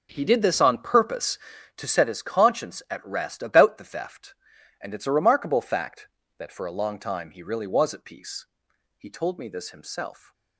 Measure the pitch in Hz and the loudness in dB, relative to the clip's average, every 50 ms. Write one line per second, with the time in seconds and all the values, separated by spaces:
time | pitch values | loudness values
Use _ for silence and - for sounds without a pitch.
0 | _ _ - 143 143 147 233 233 208 185 160 - 160 131 120 113 - - - 233 | _ _ -8 -6 2 2 2 4 4 2 4 6 4 4 4 2 -4 4 4 4
1 | 220 - - - - - - - - - - - - _ _ - - 127 - - | 4 4 -4 -6 -4 -6 -6 -8 -12 -20 -20 -20 -20 _ _ -12 -8 -2 2 2
2 | 147 113 107 - - - - 185 208 240 233 - - 90 - - - _ - - | 2 2 0 -8 -10 -2 4 4 4 4 4 0 -10 -12 -12 -16 -12 _ -10 -10
3 | - 101 - 185 156 - - - 120 110 - 160 202 - - - 98 - - 78 | -8 -6 -6 -4 -4 -6 -8 -10 -10 6 8 8 8 8 4 -10 -20 -12 -12 -12
4 | - - - - - - - _ _ _ _ _ _ _ _ _ - 104 101 101 | -12 -12 -16 -20 -20 -20 -20 _ _ _ _ _ _ _ _ _ -12 -10 -10 -6
5 | - 139 139 151 170 220 262 277 - 170 143 120 - - 110 90 76 - - - | -4 0 0 4 4 4 2 2 0 0 -2 -2 0 -2 -4 -4 -4 -8 -12 -20
6 | - _ _ _ _ _ _ _ 82 - - - 95 87 87 98 104 107 104 101 | -20 _ _ _ _ _ _ _ -16 -14 -10 -10 -8 -8 -4 -4 -4 -4 -6 -6
7 | - 110 95 87 85 80 82 92 85 87 113 113 107 95 98 127 156 139 104 - | -6 -6 -6 -6 -8 -12 -16 -16 -10 -8 -6 -6 -6 -2 2 2 2 0 -2 -14
8 | _ - 85 - - - - - - _ _ _ _ _ _ _ _ _ _ _ | _ -20 -20 -18 -16 -16 -16 -16 -16 _ _ _ _ _ _ _ _ _ _ _
9 | - 101 - - 165 180 180 175 131 107 90 90 - - - - - - - 180 | -18 -18 -10 -4 -4 -4 -4 -6 -12 -10 -10 -10 -10 -10 -16 -16 -16 -12 -10 -10
10 | 165 - - _ _ _ _ _ _ _ _ | -10 -10 -12 _ _ _ _ _ _ _ _